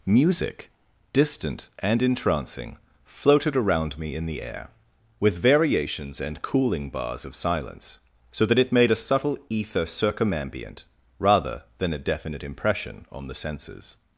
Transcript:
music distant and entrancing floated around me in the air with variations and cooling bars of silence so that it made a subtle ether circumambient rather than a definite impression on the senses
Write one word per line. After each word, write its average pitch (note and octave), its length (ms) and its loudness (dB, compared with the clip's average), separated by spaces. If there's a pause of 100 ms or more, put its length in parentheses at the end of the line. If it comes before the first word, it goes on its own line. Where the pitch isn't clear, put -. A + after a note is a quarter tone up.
music B2+ 640 2 (420)
distant - 640 0
and A2 240 0
entrancing D#2 760 -2 (280)
floated C#3+ 500 2
around E2 440 0
me D#2 160 -6
in E2 100 -4
the D#2 160 -6
air - 280 -10 (500)
with G2+ 180 2
variations F2 840 2
and D2 220 -4
cooling G2 480 0
bars B1 340 -6
of C#2 120 -10
silence C#2+ 640 -4 (320)
so - 120 0
that A2 140 4
it B2 140 2
made B2 180 6
a A2 140 2
subtle C3+ 340 0 (120)
ether G#2 360 -2
circumambient D2 1000 -2 (340)
rather F#2+ 440 2 (160)
than F2 140 0
a D2 60 -4
definite D2 460 -2
impression C#2+ 680 -4
on C#2 160 -10
the C2 80 -10
senses - 600 -8 (220)